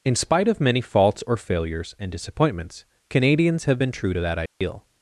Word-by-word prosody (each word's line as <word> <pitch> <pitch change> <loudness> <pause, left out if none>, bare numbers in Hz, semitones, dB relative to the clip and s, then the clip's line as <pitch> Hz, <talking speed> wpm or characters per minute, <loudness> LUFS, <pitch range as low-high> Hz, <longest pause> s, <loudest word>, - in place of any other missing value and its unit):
In 130 -2 +1
spite 170 - +2
of 225 -3 +2
many 125 -4 +3
faults 105 -3 +3
or 120 -1 0
failures 85 -3 -5
and 95 -3 -8
disappointments, 90 - -3 0.3
Canadians 160 +5 +3
have 135 -3 +2
been 130 -1 0
true 95 -5 -3
to 90 - -3
that 85 -1 -2
ideal. 80 - -6
120 Hz, 190 wpm, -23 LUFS, 90-145 Hz, 0.3 s, many